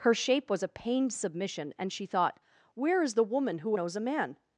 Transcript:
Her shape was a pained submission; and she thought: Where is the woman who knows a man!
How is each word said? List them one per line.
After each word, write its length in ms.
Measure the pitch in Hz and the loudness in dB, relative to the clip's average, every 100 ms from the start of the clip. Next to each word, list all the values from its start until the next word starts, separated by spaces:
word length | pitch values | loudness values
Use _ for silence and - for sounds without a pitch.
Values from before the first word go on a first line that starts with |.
Her 140 | 240 | 4
shape 340 | 226 - 269 285 | 2 4 2 2
was 140 | 196 | -2
a 40 | 185 | -2
pained 460 | - 233 254 262 | -4 -2 0 0
submission; 640 | - 196 160 196 - 147 - | -2 -4 -4 -6 -4 -8 -6
and 160 | 185 | -6
she 140 | - 196 | -6 -2
thought: 320 | 190 170 - _ _ _ | 2 2 0 _ _ _
Where 300 | - 294 370 | -2 0 2
is 120 | 302 | 2
the 80 | 214 | 2
woman 360 | 220 262 262 165 | 2 2 0 -2
who 180 | 190 | 0
knows 240 | 214 170 190 | 0 -2 -2
a 40 | |
man! 360 | 233 302 143 139 _ | -2 -2 -4 -8 _